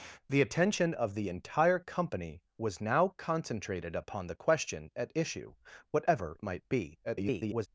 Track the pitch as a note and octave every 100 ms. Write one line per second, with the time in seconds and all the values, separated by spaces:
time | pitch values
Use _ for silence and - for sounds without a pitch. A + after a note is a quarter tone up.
0 | - - - C#3 C3+ - F#3+ - E3+ -
1 | A2+ G2+ G2 F2+ - - E3+ F3+ - -
2 | F3 F#2+ E2 D2+ _ - A2 - G#2+ C#3
3 | F#3+ - - E3 - A2+ - F#2 E2 F2
4 | - G#2 F2 E2+ - D#3+ - D#2+ D2+ -
5 | B2 D#3 D#3+ - A1 - - - _ D3+
6 | - D3+ E2 D2+ G2+ F2+ _ C3 D#2 D#2+
7 | A#2 A2+ G2+ G#2 G#2+ A2+ G#2